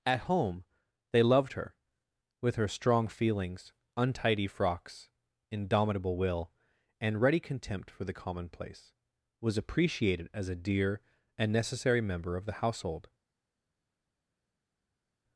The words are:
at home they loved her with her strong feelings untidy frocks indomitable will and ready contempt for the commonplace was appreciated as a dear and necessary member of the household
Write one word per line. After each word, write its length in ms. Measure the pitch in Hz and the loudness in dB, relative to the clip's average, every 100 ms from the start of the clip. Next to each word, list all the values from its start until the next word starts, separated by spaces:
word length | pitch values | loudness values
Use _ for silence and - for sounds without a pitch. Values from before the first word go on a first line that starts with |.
at 160 | 127 127 | 2 0
home 420 | - 180 110 87 - _ _ _ _ | 2 0 0 -4 -12 _ _ _ _
they 120 | 120 | 4
loved 300 | 117 131 135 | 6 6 4
her 220 | - - _ _ _ _ _ _ _ | -8 -10 _ _ _ _ _ _ _
with 140 | 123 | -2
her 120 | 117 104 | 0 -2
strong 400 | - 123 117 110 | 0 4 4 2
feelings 680 | - 113 104 90 92 - _ _ - | 0 0 0 -4 -8 -16 _ _ -2
untidy 500 | 127 123 117 104 98 | 0 2 0 2 0
frocks 640 | - 95 87 - - - _ _ _ _ | 0 0 0 -8 -20 -20 _ _ _ _
indomitable 640 | 107 98 104 107 101 92 | -6 2 2 2 0 -2
will 360 | 90 92 85 85 _ _ _ _ _ | 0 0 0 -6 _ _ _ _ _
and 200 | 110 107 | -4 2
ready 180 | 131 165 | 2 2
contempt 520 | - 131 - 95 - | -2 -8 -6 -8 -8
for 140 | - | -8
the 80 | 92 | -8
commonplace 800 | 90 92 87 87 - - - - _ _ _ _ _ | -6 -6 -6 -8 -10 -12 -12 -20 _ _ _ _ _
was 160 | 113 104 | -2 -2
appreciated 720 | - - 175 - 104 87 85 | -2 0 0 2 0 0 -4
as 160 | - 92 | -8 -6
a 60 | |
dear 460 | 87 92 98 98 104 _ _ _ - | -4 0 0 0 -2 _ _ _ -4
and 140 | 110 | 0
necessary 500 | 113 110 123 131 120 | 0 -2 -2 0 2
member 360 | 107 87 87 90 | 0 -4 -4 -4
of 80 | |
the 80 | 104 | -6
household 560 | - 117 110 - 117 - _ _ _ _ _ _ _ _ _ _ _ _ _ _ _ _ _ _ _ _ _ _ | -2 -2 -2 -6 -8 -12 _ _ _ _ _ _ _ _ _ _ _ _ _ _ _ _ _ _ _ _ _ _